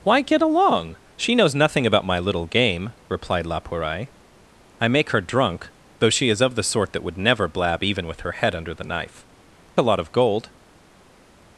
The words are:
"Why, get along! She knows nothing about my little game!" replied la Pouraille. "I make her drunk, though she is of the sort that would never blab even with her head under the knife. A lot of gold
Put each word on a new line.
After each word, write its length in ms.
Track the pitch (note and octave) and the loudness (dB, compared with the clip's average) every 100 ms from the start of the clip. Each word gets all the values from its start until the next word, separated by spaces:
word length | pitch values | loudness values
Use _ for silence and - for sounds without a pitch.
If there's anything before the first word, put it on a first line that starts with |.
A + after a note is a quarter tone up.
"Why, 180 | F#3+ B3+ | 4 2
get 200 | C4+ D#4 | 2 2
along! 560 | D#4+ D#4+ F#4+ F#2 E2 E2 - | 2 4 2 2 -2 -14 -20
She 200 | - - | -8 0
knows 180 | A#3+ F3+ | 4 4
nothing 320 | C#3 D3+ D3+ | 4 2 4
about 200 | A#2 G2+ | 2 2
my 120 | F#2 F2+ | 2 0
little 300 | F#2 F2+ E2 | 0 -2 0
game!" 460 | A2+ B2 E2+ G#2 - - | 2 2 0 -8 -12 -10
replied 380 | F2+ - F#2 | -10 -2 -4
la 140 | E2+ D#2+ | -2 -6
Pouraille. 500 | - E2+ D#2 E2 C3 - - - - _ _ - | -6 -6 -4 -6 -10 -16 -20 -20 -20 _ _ -2
"I 80 | A#2 | 0
make 240 | C3+ D#3 | 0 0
her 100 | A2+ | -2
drunk, 480 | F2+ B2 A#2+ E2+ - _ - - | 0 0 0 -4 -14 _ -20 0
though 100 | A#2 | 0
she 200 | - C3 | 2 0
is 100 | G#2 | 2
of 160 | B2+ A#2+ | 2 0
the 80 | |
sort 300 | - A#2 F#2+ | -2 -2 -2
that 100 | - | -4
would 140 | F2+ E2+ | -8 -2
never 300 | G#2 A#2 F2+ | 0 0 0
blab 360 | F2+ F2 E2+ | 0 -2 0
even 220 | G2 G2 E2+ | -2 -4 -6
with 140 | D#2 | -8
her 100 | F2 | -10
head 240 | - A2+ E2+ | -2 -2 -2
under 180 | E2 | -10
the 120 | - - | -12 -8
knife. 400 | E2+ - - - - - - - - | -8 -8 -16 -20 -20 -20 -20 -4 0
A 40 | |
lot 180 | B2 F#2+ | 2 0
of 120 | E2 | 0
gold 400 | A#2+ B2 G#2 - - - _ - _ - - _ - - | 0 2 0 -6 -20 -20 _ -20 _ -20 -20 _ -20 -20